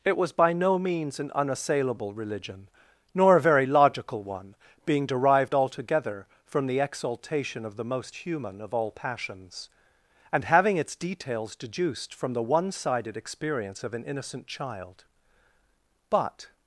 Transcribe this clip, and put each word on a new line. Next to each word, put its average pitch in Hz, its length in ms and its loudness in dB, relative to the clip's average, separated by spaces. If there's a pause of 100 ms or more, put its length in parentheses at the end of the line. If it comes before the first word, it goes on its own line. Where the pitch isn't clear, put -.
It 190 140 0
was 175 140 0
by 170 200 6
no 185 280 2
means 170 400 -4
an 147 160 -6
unassailable 131 760 -2
religion, 104 560 -10 (440)
nor 185 240 8
a 147 40 6
very 135 260 6
logical 135 560 4
one, 98 320 -10 (300)
being 143 200 2
derived 135 500 4
altogether 131 720 -2 (220)
from 139 200 -2
the 127 120 0
exaltation 131 880 -4
of 104 100 -10
the 113 80 -6
most 120 320 -6
human 117 480 -8
of 107 120 -10
all 113 180 -2
passions, 101 800 -12 (600)
and 143 120 0
having 185 320 6
its 147 180 -2
details 120 600 -6
deduced 131 580 -6
from 127 200 -6
the 117 80 -2
one 160 280 0
sided 120 460 -4
experience 110 680 -6
of 113 120 -8
an 120 100 -8
innocent 139 420 -10
child. 98 580 -12 (1040)
But - 380 0 (180)